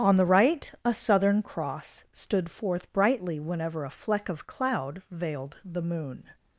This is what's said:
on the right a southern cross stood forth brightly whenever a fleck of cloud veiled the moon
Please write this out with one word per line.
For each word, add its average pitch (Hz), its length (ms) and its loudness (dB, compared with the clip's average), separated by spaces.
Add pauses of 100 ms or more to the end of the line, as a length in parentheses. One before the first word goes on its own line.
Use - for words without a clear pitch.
on 196 140 6
the 185 100 6
right 214 480 4 (100)
a 233 120 0
southern 202 480 2
cross - 680 -8
stood 180 400 -2
forth 180 440 -6
brightly 196 440 2
whenever 160 460 -4
a 135 60 -8
fleck 208 400 -4
of 156 160 -8
cloud 180 640 -4
veiled 151 520 -6
the 175 200 -6
moon 160 420 -6 (340)